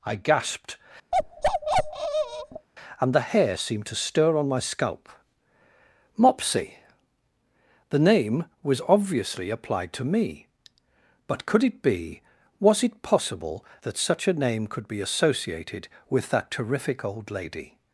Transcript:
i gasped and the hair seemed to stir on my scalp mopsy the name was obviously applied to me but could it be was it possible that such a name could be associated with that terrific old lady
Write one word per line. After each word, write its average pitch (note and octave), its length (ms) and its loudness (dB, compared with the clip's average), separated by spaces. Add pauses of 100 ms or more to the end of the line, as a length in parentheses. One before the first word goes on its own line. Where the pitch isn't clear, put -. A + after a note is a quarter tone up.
i A2 120 -4
gasped - 600 0 (2250)
and B2+ 140 2
the C#3+ 60 4
hair B2+ 360 0
seemed G#2 320 -6
to G#2+ 80 -10
stir D#3 400 2
on D3 120 0
my C3 120 0
scalp - 480 -4 (1120)
mopsy - 600 2 (1120)
the C#3+ 80 0
name D#3 480 4 (160)
was C3+ 260 0
obviously E3 600 2
applied G2 440 -4
to - 100 -6
me C#3 440 -2 (760)
but - 200 -6
could A3+ 180 4
it - 180 -2
be F2 400 0 (380)
was G#3 220 6
it - 220 -2
possible E2+ 600 -2 (180)
that - 160 -8
such - 320 0
a F#3 40 2
name A#2 340 0
could G#2+ 200 -10
be G#2 140 -6
associated F#2+ 880 -2 (200)
with B2+ 200 0
that - 220 0
terrific B2+ 520 -4
old G#2 260 -8
lady F2 480 -10 (180)